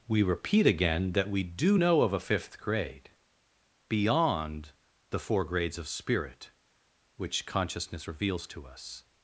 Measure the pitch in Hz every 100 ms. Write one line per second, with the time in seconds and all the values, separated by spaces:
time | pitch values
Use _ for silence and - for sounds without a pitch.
0 | - 107 95 87 - 214 156 85 87 82
1 | 92 92 98 101 90 87 170 202 175 165
2 | 110 92 - 104 - - - 107 76 67
3 | - _ _ _ _ _ _ _ _ 110
4 | 101 143 160 87 78 76 - _ _ _
5 | _ 92 - 104 85 87 85 80 78 -
6 | - 110 71 - - _ _ _ _ _
7 | _ - 87 - - 98 92 92 - 85
8 | - 80 101 90 - - 67 - - -
9 | _ _